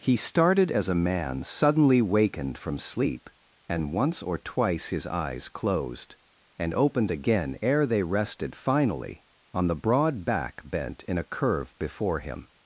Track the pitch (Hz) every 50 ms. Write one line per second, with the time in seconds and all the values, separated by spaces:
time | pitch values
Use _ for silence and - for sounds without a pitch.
0 | - 131 127 113 - - - 170 165 175 190 196 190 175 - 107 92 92 90 87
1 | 85 87 92 90 78 67 65 67 - - - - 151 147 151 156 151 135 131 123
2 | 113 92 95 107 110 104 - 85 71 67 62 - - 80 73 69 - - - 117
3 | 127 80 64 62 _ - _ _ _ _ _ _ _ - 87 82 78 73 78 98
4 | 123 160 165 - 87 87 87 78 _ - - - 120 98 87 80 - - - 78
5 | - - - 87 80 71 64 64 - - _ - - 107 95 82 69 62 62 -
6 | - _ - _ _ _ _ _ _ _ _ - 85 82 82 98 139 147 - 127
7 | 113 92 87 76 69 - 113 98 78 67 67 - 104 120 143 151 151 120 113 104
8 | 92 82 92 104 107 - - - 78 67 - - - 131 131 147 147 113 80 65
9 | 57 50 - - _ _ _ _ _ _ - 92 90 85 82 76 - 110 120 135
10 | 151 160 143 104 85 120 113 90 65 62 - - - 69 - 82 71 64 - -
11 | - - 90 85 82 _ - - 147 127 95 76 67 - _ _ 80 73 - -
12 | 110 95 82 73 69 71 60 - - _ _ _ _